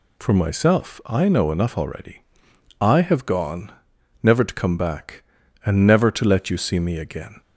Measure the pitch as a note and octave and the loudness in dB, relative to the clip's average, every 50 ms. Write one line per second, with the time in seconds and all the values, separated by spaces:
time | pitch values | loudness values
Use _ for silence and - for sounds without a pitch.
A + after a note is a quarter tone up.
0 | _ _ _ _ - - G#2 F#2 E2 D#2+ - - - D#3+ F#3+ - - - - - | _ _ _ _ -2 0 2 2 2 0 -4 0 2 2 2 2 -2 -8 -20 -20
1 | - - A2 A#2+ F3+ G#3 F#3 B2 E2+ D2+ D#2 E2+ A2 A#2 - - D2 C2 - - | -12 -6 -4 -2 0 2 2 2 0 0 0 -2 -2 -4 -2 -6 -6 -6 -8 -14
2 | - - - - _ _ _ _ _ _ _ _ _ _ _ _ G2+ G#2 B2+ E3+ | -16 -18 -20 -20 _ _ _ _ _ _ _ _ _ _ _ _ 2 2 2 2
3 | F3+ - F3+ C3 - - F#2+ F2+ E2+ D2 E2 F2 G2+ G#2 - _ _ _ _ _ | 2 0 -2 -2 -2 -4 -4 -4 -4 -6 -8 -12 -14 -16 -20 _ _ _ _ _
4 | _ _ _ _ - A2+ A#2 B2 A#2+ - - - - F#2 F2 E2+ F2+ E2+ D#2 D2 | _ _ _ _ 2 4 4 4 2 -2 -2 -4 -2 -2 -2 -2 -2 -4 -4 -8
5 | - - - - _ _ _ _ _ _ _ _ - G#2+ G2+ G2 G2 G2+ G#2+ G#2+ | -12 -18 -20 -20 _ _ _ _ _ _ _ _ -4 0 2 4 6 6 6 6
6 | A#2 A2+ - - A#2 G#2 F#2+ F#2 - - F2+ E2+ - - - F2+ E2+ F2 E2+ D#2 | 4 2 0 0 2 2 2 2 0 -4 -6 -6 -4 -4 -4 -4 -2 -4 -6 -6
7 | D#2 - - D#2+ - - - - _ _ _ | -10 -10 -12 -14 -14 -14 -20 -20 _ _ _